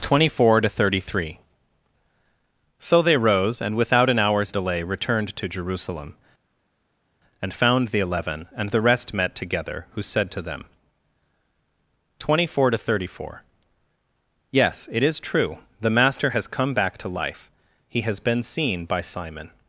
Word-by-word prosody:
Twenty 145 Hz, +2 st, +3 dB
four 115 Hz, -3 st, +6 dB
to 110 Hz, -, +2 dB
thirty 100 Hz, -4 st, 0 dB
three 85 Hz, -5 st, -4 dB, 1.4 s
So 170 Hz, 0 st, +5 dB
they 170 Hz, -2 st, +5 dB
rose 110 Hz, -2 st, +2 dB
and 105 Hz, +2 st, -3 dB
without 120 Hz, +2 st, +4 dB
an 125 Hz, -3 st, +3 dB
hour's 105 Hz, -1 st, +2 dB
delay 90 Hz, -3 st, -2 dB
returned 100 Hz, +3 st, -3 dB
to 95 Hz, -4 st, -6 dB
Jerusalem, 90 Hz, -4 st, -5 dB, 1.3 s
and 95 Hz, -1 st, -5 dB
found 125 Hz, +2 st, +3 dB
the 105 Hz, -, -1 dB
Eleven 85 Hz, -3 st, -3 dB
and 105 Hz, -1 st, -5 dB
the 115 Hz, 0 st, +1 dB
rest 120 Hz, -1 st, +2 dB
met 90 Hz, -2 st, -1 dB
together, -, -, -6 dB
who -, -, -6 dB
said -, -, +1 dB
to -, -, -7 dB
them, -, -, -9 dB, 1.5 s
twenty 155 Hz, +2 st, +1 dB
four 130 Hz, -3 st, +2 dB
to 115 Hz, -, +1 dB
thirty 105 Hz, -4 st, -3 dB
four -, -, -13 dB, 1.1 s
"Yes, -, -, +2 dB
it 115 Hz, -, -1 dB
is 155 Hz, +2 st, +2 dB
true: -, -, -2 dB, 0.2 s
the 110 Hz, 0 st, 0 dB
Master 135 Hz, +4 st, +4 dB
has 115 Hz, -4 st, -1 dB
come 130 Hz, +1 st, -2 dB
back 100 Hz, -6 st, 0 dB
to -, -, -7 dB
life. 90 Hz, 0 st, -7 dB, 0.3 s
He 120 Hz, -, -3 dB
has 110 Hz, -3 st, -3 dB
been 120 Hz, +2 st, -1 dB
seen 120 Hz, -, +1 dB
by 90 Hz, +1 st, -2 dB
Simon." 80 Hz, -2 st, -5 dB
110 Hz, 155 wpm, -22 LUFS, 95-125 Hz, 1.5 s, four